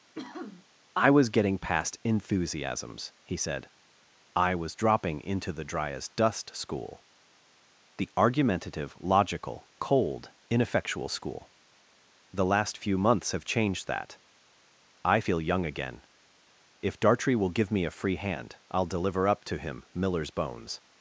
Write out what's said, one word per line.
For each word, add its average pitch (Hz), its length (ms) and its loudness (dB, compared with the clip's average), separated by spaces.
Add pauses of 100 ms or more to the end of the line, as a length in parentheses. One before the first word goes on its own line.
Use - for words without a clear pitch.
(960)
"I 185 140 4
was 143 200 6
getting 101 280 2
past - 460 -2
enthusiasms," 80 1080 -2 (100)
he 90 140 -6
said; 71 320 -6 (680)
"I 90 180 4
was 82 220 -4
dropping 107 460 2
into 95 320 -4
the 76 100 -8
dry 76 280 -4
as 65 180 -10
dust - 440 0
school - 480 -10 (920)
the - 220 -2
argumentative, 98 840 0
logical, 92 720 0 (100)
cold, 87 520 0 (180)
ineffectual 110 580 0
school. - 440 -8 (840)
The 95 100 2
last 101 320 2
few 98 220 0
months 101 340 2
have 85 140 -4
changed 104 420 0
that. - 300 -6 (880)
I 98 180 4
feel 87 220 0
young 87 240 0
again. 69 380 -6 (800)
If - 180 -4
Dartrey 113 360 4
will 101 140 2
give 101 240 0
me 95 120 2
a 76 60 -2
free 95 240 -2
hand, 80 400 -6 (160)
I'll 92 160 0
deliver 92 400 0
up 101 180 0
to 78 140 -6
him 69 340 -8
Miller's 90 380 -2
bones." 67 480 -6 (220)